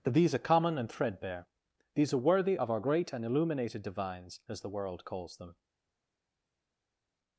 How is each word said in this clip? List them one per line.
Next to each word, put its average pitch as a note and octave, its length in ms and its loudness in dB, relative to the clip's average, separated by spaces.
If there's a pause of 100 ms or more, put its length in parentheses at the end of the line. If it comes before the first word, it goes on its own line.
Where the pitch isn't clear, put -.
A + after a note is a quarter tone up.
That B2 120 0
these D#3+ 180 8
are B2+ 60 0
common E3 380 4
and A#2 140 -4
threadbare; F#2+ 560 -4 (460)
these C#3+ 200 2
are C#3 40 2
worthy F3+ 400 2
of A#2+ 140 -2
our A2 100 0
great D3 320 0
and A#2 140 -4
illuminated C3 580 0
divines, F#2 640 -8
as G#2+ 140 -8
the G#2+ 80 -8
world F#2+ 340 -6
calls F2+ 340 -10
them! F2 180 -14 (1800)